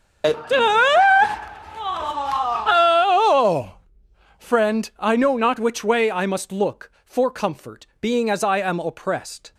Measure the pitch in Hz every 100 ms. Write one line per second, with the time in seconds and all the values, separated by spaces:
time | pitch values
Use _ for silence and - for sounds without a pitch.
0 | _ _ 156 156 - 539 466 427 523 622
1 | 784 762 807 831 - - - 440 403 339
2 | 302 294 277 269 247 233 - 349 339 339
3 | 381 370 440 285 220 156 101 - _ _
4 | _ _ _ _ - 240 214 220 214 _
5 | 202 233 277 254 226 247 226 226 208 233
6 | 226 180 196 190 - 190 185 - - _
7 | _ - 254 247 196 147 117 107 - _
8 | 220 240 226 202 208 196 185 175 165 -
9 | - 156 - - -